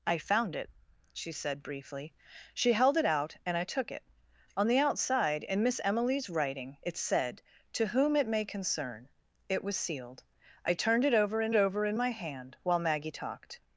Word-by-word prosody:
"I 170 - +3
found 200 +3 +1
it," - - -5 0.5
she 165 - -6
said 145 -2 -4
briefly. 140 +1 -9 0.4
She 240 -1 +4
held 260 +7 +5
it 325 - +4
out, 150 0 +1
and 175 -1 0
I 170 +1 0
took 255 +5 -3
it. - - -8 0.6
On 200 +2 +3
the 245 +3 +5
outside, 260 - +2
in 195 +1 0
Miss 245 +2 +2
Emily's 245 +7 +1
writing, 140 -5 -3
it 175 - -5
said, 125 -6 0 0.3
"To 225 - +1
whom 275 +8 +3
it 285 -4 +3
may 215 -1 0
concern." 135 - -3 0.4
It 190 - +1
was 200 0 -3
sealed. 130 -9 -5 0.4
I - - +3
turned 225 +7 +3
it 285 -2 +4
over 215 0 +4
in 225 0 0
over 205 0 +4
in 210 +1 0
my 245 +1 +1
hand, 140 - -8
while 175 -1 +3
Maggie 155 -2 -1
talked. 480 - -9
195 Hz, 185 wpm, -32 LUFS, 150-230 Hz, 0.6 s, held